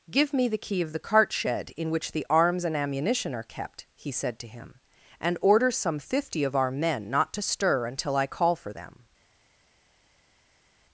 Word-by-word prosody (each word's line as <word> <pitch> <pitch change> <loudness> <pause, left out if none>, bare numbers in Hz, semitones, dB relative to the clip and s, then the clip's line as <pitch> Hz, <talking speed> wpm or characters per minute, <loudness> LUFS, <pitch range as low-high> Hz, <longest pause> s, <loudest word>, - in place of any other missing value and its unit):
"Give 290 - +3
me 255 -2 +3
the 215 -2 -1
key 195 -3 -3
of 155 -2 -5
the 160 - -3
cart 220 +3 +4
shed 125 - -2
in 160 0 -5
which 160 -1 -2
the 155 -3 -4
arms 175 +3 +4
and 160 -2 -1
ammunition 145 - -1
are 115 - -6
kept," 115 - -11
he 145 - -9
said 120 -2 -3
to 120 - -10
him, 120 +2 -17 0.4
"and 170 +2 -1
order 220 +6 +6
some 165 -10 -1
fifty 255 - -2
of 140 0 -1
our 130 -1 +2
men 135 -7 -2
not 140 - +1
to 210 - -4
stir 180 - +1
until 135 +3 -3
I 135 0 +3
call 170 +4 +1
for 105 - -11
them." 105 - -15
160 Hz, 190 wpm, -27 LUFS, 135-195 Hz, 0.4 s, order